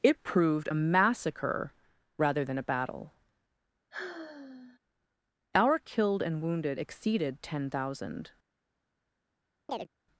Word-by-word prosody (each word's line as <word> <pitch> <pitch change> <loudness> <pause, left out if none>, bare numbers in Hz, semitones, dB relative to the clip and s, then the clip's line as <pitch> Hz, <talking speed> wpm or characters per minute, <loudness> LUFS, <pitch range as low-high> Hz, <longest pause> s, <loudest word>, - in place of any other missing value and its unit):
It 295 +6 +6
proved 160 -5 +3
a - - -2
massacre 185 +9 +2 0.4
rather 145 -2 +2
than 135 0 -4
a 135 - -3
battle. 130 +1 -3 2.4
Our 320 - +7
killed 205 -7 0
and 160 -2 -2
wounded 160 -4 -2
exceeded 155 - -2
ten 145 -4 -4
thousand. 135 0 -6
155 Hz, 90 wpm, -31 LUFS, 140-195 Hz, 2.4 s, Our